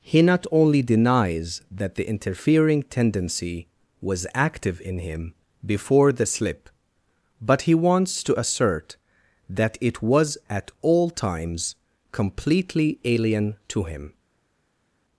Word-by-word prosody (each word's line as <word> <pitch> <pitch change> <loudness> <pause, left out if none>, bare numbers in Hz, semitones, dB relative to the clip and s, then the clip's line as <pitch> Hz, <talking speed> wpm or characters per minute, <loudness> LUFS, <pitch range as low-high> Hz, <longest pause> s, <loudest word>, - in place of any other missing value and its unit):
He 160 - +4
not 180 +1 +4
only 155 -3 +5
denies 110 -9 +2
that 95 -1 -7
the - - -4
interfering 145 - +2
tendency 90 -8 -3 0.3
was 95 -1 -3
active 130 - -1
in 95 -1 -8
him 80 -1 -9 0.3
before 135 +7 +4
the 120 -3 -1
slip, 85 - -3 0.7
but 135 +5 +2
he 165 -1 +5
wants 185 +2 +2
to - - 0
assert - - -1 0.5
that 110 +3 -1
it 120 -2 -2
was 145 +6 +3
at 100 -2 -7
all 170 +2 +4
times 85 - -5 0.4
completely 155 - -1
alien 110 -3 0
to 105 - -3
him. 75 -3 -13
110 Hz, 120 wpm, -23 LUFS, 95-155 Hz, 0.7 s, only